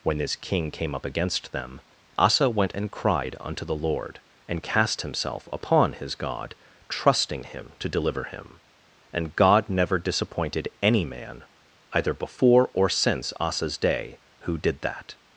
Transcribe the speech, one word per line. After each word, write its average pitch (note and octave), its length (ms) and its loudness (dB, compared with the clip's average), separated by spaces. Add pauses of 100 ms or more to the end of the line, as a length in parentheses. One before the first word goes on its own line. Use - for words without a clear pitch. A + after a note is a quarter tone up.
When D#2 140 0
this D2 180 -2
king E2 360 -2
came D2+ 240 -4
up C2+ 100 -6
against E2 460 -2
them, C2 300 -8 (360)
Asa B2+ 320 4
went G#2+ 240 2
and G2+ 180 -4
cried C#2 480 0
unto D#2+ 260 -6
the D#2+ 100 -2
Lord, D2+ 440 -2 (280)
and E2+ 160 -4
cast - 380 0
himself - 500 -6
upon C3 420 2
his C#2 220 -8
God, A1+ 400 -6 (340)
trusting - 540 0
Him A#1+ 340 -12
to D#2 100 -6
deliver D#2 360 0
him, - 360 -14 (540)
and D#2+ 220 -2
God G2+ 340 6
never F2+ 280 2
disappointed E2 720 -2 (140)
any A2+ 220 4
man, A2+ 400 -10 (480)
either E2 220 2
before B2 600 4
or F#2+ 160 4
since - 500 0
Asa's D#2+ 380 -2
day, A#1+ 400 -2 (220)
who E2+ 180 -2
did D2+ 240 0
that. - 340 -8 (220)